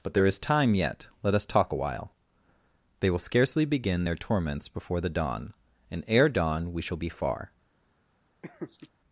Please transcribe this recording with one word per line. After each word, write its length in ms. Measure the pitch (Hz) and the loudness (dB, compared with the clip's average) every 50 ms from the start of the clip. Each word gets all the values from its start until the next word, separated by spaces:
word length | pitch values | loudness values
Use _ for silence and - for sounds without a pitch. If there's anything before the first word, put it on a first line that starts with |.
| _ | _
But 120 | 95 - | 0 2
there 100 | 98 95 | 4 4
is 140 | 98 98 - | 6 4 2
time 340 | - - 147 151 143 120 104 | 2 2 2 4 4 4 4
yet; 360 | 95 85 62 - _ - - _ _ | 2 2 0 -4 _ -18 -20 _ _
let 140 | - 101 98 | -2 0 0
us 100 | 101 - | 0 -2
talk 280 | - - 107 92 - | 2 2 2 2 2
a 40 | 78 | -2
while, 400 | 67 67 71 62 - - - _ _ _ _ _ _ _ _ _ _ _ _ _ _ _ _ _ _ | -4 -4 -4 -4 -6 -10 -12 _ _ _ _ _ _ _ _ _ _ _ _ _ _ _ _ _ _
they 100 | - 95 | 0 0
will 80 | 87 | 0
scarcely 480 | 87 - - - 120 131 - - 160 156 | 0 -2 0 2 2 2 4 2 0 0
begin 380 | 143 147 131 117 101 90 87 | 0 0 -2 0 0 0 0
their 140 | 90 87 85 | 0 0 -2
torments 520 | - - - 117 98 85 78 71 71 - - | -4 -2 -2 -2 0 0 -2 -4 -6 -10 -10
before 320 | _ - - - 90 87 | _ -12 -6 -4 -4 -2
the 100 | 82 87 | -2 -2
dawn, 440 | 78 85 80 67 58 55 64 - - _ _ _ _ _ _ _ | -2 -2 -2 -2 -4 -6 -8 -12 -16 _ _ _ _ _ _ _
and 140 | 87 85 - | -10 -10 -4
ere 220 | - 110 120 139 156 | 2 4 4 4 4
dawn 460 | 120 95 82 80 78 80 85 87 85 | 4 0 0 0 0 -2 -4 -4 -6
we 80 | 85 | -6
shall 160 | - - 92 78 | -6 -6 -6 -6
be 100 | 82 82 | -6 -8
far." 440 | - - 82 69 58 55 - - _ _ _ _ _ _ _ _ _ _ _ _ _ _ _ _ _ _ - - - - 175 - - _ - _ _ _ _ _ | -6 -4 -4 -4 -2 -4 -8 -16 _ _ _ _ _ _ _ _ _ _ _ _ _ _ _ _ _ _ -20 -20 -12 -14 -14 -14 -14 _ -20 _ _ _ _ _